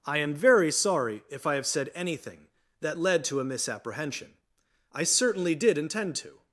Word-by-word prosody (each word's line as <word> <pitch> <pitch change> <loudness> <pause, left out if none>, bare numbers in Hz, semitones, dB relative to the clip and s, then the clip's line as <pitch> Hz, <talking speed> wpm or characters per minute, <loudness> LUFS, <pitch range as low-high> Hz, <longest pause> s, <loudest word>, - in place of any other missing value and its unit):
"I 145 +1 -1
am 150 0 0
very 165 - +6
sorry 125 - +1
if 140 - -13
I 150 -2 +1
have 135 -1 -4
said 135 - -1
anything 165 - -8 0.3
that 155 +1 -4
led 170 -1 +2
to 140 - -1
a - - -3
misapprehension. 130 -2 -6 0.6
I 150 - -3
certainly 180 -1 +3
did 220 -2 +3
intend 165 +3 -4
to." - - -8
155 Hz, 175 wpm, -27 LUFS, 140-180 Hz, 0.6 s, very